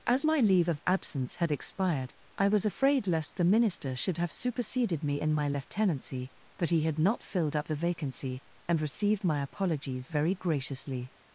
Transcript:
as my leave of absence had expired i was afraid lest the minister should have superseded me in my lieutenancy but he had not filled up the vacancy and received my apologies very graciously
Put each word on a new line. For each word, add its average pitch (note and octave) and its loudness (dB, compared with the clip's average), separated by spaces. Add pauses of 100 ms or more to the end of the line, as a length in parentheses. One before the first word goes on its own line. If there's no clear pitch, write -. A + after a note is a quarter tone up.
as C4 2
my D#4 2
leave F#3 4
of D#3 -2
absence D#3+ -2
had D#3 0
expired D3 -2 (240)
i G3+ 4
was G3+ 2
afraid C4+ 2
lest D#3+ 0
the F3 0
minister F3+ 2
should E3 -2
have E3 -2
superseded A#3 -2
me C#3+ 0
in D#3 2
my D3 0
lieutenancy C#3 -2 (260)
but E3 -2
he E3 4
had D#3 0
not F3+ 2
filled D#3 -2
up D3 0
the D3+ -2
vacancy C#3+ -2 (260)
and E3+ 2
received G3+ 0
my D3+ 2
apologies C#3 -2
very D#3+ 0
graciously C3+ -2 (220)